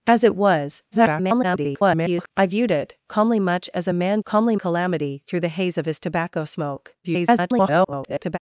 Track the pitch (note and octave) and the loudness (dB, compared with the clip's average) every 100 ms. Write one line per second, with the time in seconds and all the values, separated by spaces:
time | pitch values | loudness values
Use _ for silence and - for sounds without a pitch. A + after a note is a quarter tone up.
0 | - A#3 A3+ F#3 G3+ D#3+ C#3+ - _ G#3+ | 4 4 4 4 2 2 0 -10 _ 2
1 | A3 D#3 F#3 A#3+ G#3+ F3+ C#3+ C#3 G3 E3 | 2 2 0 0 0 -2 -4 0 2 2
2 | E3+ F3 - - G3 G3+ A#3+ D3+ - - | 0 -2 -4 -2 0 0 0 0 -4 -14
3 | _ G#3+ A3 A3+ F#3 F3+ - F3+ F3+ F3 | _ 0 2 2 0 -2 -4 -6 -2 -2
4 | F3+ G#3+ - G#3+ A#3 G#3+ F3+ E3+ F3+ D#3+ | 0 -2 0 0 2 0 0 -2 0 -2
5 | D3 C#3 - F3 E3+ D#3+ F#3 E3+ D#3 D3+ | -4 -6 -6 -4 -4 -2 -2 -2 -4 -6
6 | E3+ D3+ E3+ E3+ D#3 - D3 C3+ - _ | -4 -4 -4 -6 -6 -6 -6 -8 -14 _
7 | F3 E3 E3+ A#3+ F3+ B3 F#3+ E3 F#3+ C#3 | -4 0 2 2 2 0 2 4 2 -2
8 | C3+ C#3 F3 F3 | -6 -6 -6 -6